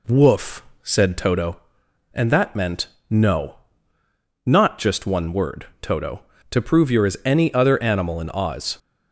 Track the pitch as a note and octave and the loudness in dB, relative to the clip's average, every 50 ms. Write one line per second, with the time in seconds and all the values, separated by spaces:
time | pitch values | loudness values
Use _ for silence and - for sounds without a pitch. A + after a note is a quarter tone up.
0 | _ - A#2 C3+ C#3+ C3+ G#2+ - - - - - - - - _ _ - - - | _ 0 4 6 6 6 6 2 -4 -12 -16 -18 -20 -20 -20 _ _ -4 2 2
1 | G2+ F#2 F2+ - - G2 F2+ F2 E2+ E2+ E2+ - _ _ _ _ _ _ _ _ | 2 2 2 -2 -2 0 0 0 -2 -4 -8 -10 _ _ _ _ _ _ _ _
2 | _ _ _ - A#2+ A2+ C3 F3+ G#3 - - G#2+ F#2 F2+ F2 - - - _ _ | _ _ _ -2 0 2 2 2 0 -2 -4 -4 -4 -4 -4 -6 -10 -12 _ _
3 | _ _ A2 A2 G#2+ G#2 F2+ D#2+ D2 C#2+ - - _ _ _ _ _ _ _ _ | _ _ 2 2 4 4 2 0 -4 -8 -14 -20 _ _ _ _ _ _ _ _
4 | _ _ _ _ _ _ _ _ _ B2 C#3 F#3+ G#3+ - - - - G#2+ F#2 - | _ _ _ _ _ _ _ _ _ 2 2 4 2 2 -2 -2 -2 -2 -2 -2
5 | - G2 F#2+ F2+ E2 E2 E2+ G2 F#2 C#2+ - - - - _ _ - - F#2 D#2 | -4 -4 -4 -2 -4 -4 -4 -4 -4 -4 -6 -14 -18 -20 _ _ -6 -6 -6 -4
6 | C#2+ C#2+ - - _ _ _ _ _ _ - B2 - - D#3+ E3 D#3+ C3 B2 A2 | -4 -8 -10 -12 _ _ _ _ _ _ -4 -4 0 2 2 2 2 4 2 2
7 | G2+ G2 F#2 - - C3 C#3 E3 E3 D3+ - B2+ B2+ C3+ C3+ - A#2 A2+ G#2 F#2+ | 2 0 -2 -2 -2 0 0 2 0 0 0 2 2 2 2 2 0 -2 0 0
8 | F2+ E2+ E2 E2 E2 D#2+ - G2 F#2+ E2 C2 C2+ - - - - _ _ _ _ | -2 -4 -6 -6 -8 -8 -6 -4 -4 -4 -6 -8 -10 -10 -10 -12 _ _ _ _
9 | _ _ | _ _